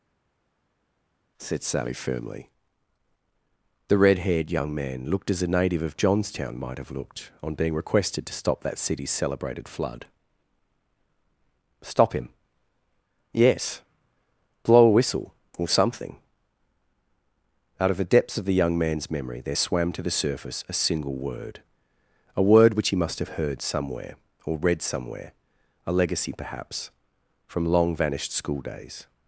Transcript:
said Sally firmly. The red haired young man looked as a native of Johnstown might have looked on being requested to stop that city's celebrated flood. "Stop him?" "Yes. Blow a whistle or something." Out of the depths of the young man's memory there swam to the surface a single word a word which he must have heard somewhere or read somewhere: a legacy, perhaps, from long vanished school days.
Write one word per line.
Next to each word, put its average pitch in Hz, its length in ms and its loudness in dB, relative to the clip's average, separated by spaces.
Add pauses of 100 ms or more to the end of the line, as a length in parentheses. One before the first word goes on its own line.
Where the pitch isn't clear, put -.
(1400)
said - 260 -6
Sally 60 300 -4
firmly. 58 560 -6 (1400)
The 101 100 4
red 98 220 6
haired 82 300 0
young 76 240 -2
man 65 360 -6
looked 95 200 -2
as 90 120 0
a 90 60 0
native 90 360 2
of 78 140 -6
Johnstown 95 600 0
might 64 200 -8
have 67 140 -12
looked - 400 -12 (120)
on 78 100 -4
being 80 200 0
requested - 520 0
to - 80 -12
stop - 300 -2
that - 140 -4
city's 69 340 -4
celebrated 69 560 -4
flood. 60 400 -8 (1700)
"Stop - 320 2
him?" 62 160 -6 (1040)
"Yes. 113 500 2 (800)
Blow 117 220 10
a 113 40 6
whistle 104 460 0 (220)
or 87 100 -4
something." - 520 0 (1600)
Out 95 120 2
of 87 60 -2
the 95 80 0
depths - 320 4
of 95 80 -6
the 95 80 0
young 85 240 4
man's 80 320 -2
memory 64 320 -6
there 71 140 -6
swam 87 380 0
to 85 100 -8
the 85 100 -4
surface - 560 -6
a 92 60 -8
single 71 420 -4
word 60 460 -8 (760)
a 98 60 0
word 110 320 10
which 104 140 0
he 95 80 0
must 85 240 -2
have - 200 -6
heard 71 220 -2
somewhere 67 540 -6 (280)
or 80 140 -4
read 87 240 0
somewhere: 57 520 -8 (520)
a 90 60 -2
legacy, 87 400 0
perhaps, - 580 -10 (560)
from 85 200 -2
long 85 300 2
vanished 76 360 -2
school 71 300 -4
days. 53 440 -12 (220)